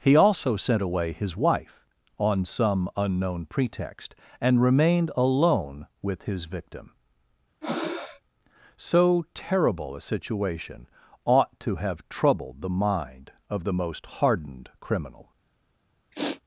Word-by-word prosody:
He 140 +1 +7
also 155 - +6
sent 110 +2 +1
away 85 -3 -1
his 90 +2 -5
wife, - - 0 0.3
on 105 -2 +2
some 95 -1 0
unknown 95 -3 -1
pretext, 125 - -5 0.3
and 125 0 +5
remained 160 +7 +5
alone 130 - +2 0.2
with 100 -2 -4
his 95 -4 -4
victim. 80 - -11 1.8
So 175 -1 +4
terrible 100 - 0
a 70 - -11
situation 90 - -4 0.4
ought - - +4
to - - -2
have - - -5
troubled 65 +2 +1
the 95 - -5
mind 90 -9 -2 0.2
of 100 -4 -3
the 100 - -2
most 90 -3 -3
hardened 65 -5 0
criminal. - - -5
100 Hz, 115 wpm, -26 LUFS, 85-125 Hz, 1.8 s, He